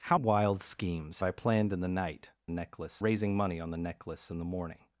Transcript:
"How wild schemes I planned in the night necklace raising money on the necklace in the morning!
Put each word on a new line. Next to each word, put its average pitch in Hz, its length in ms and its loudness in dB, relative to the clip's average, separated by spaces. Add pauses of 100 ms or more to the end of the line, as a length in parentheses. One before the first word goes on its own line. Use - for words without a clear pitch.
"How - 160 4
wild 104 480 6
schemes 82 600 -4
I 92 80 2
planned 107 420 2
in 87 80 -2
the 90 80 -2
night 92 440 -4 (160)
necklace 85 540 -6
raising 104 360 2
money 95 220 0
on 82 120 -6
the 82 60 -4
necklace 85 540 -8
in 85 80 -6
the 85 60 -4
morning! 87 420 -8 (140)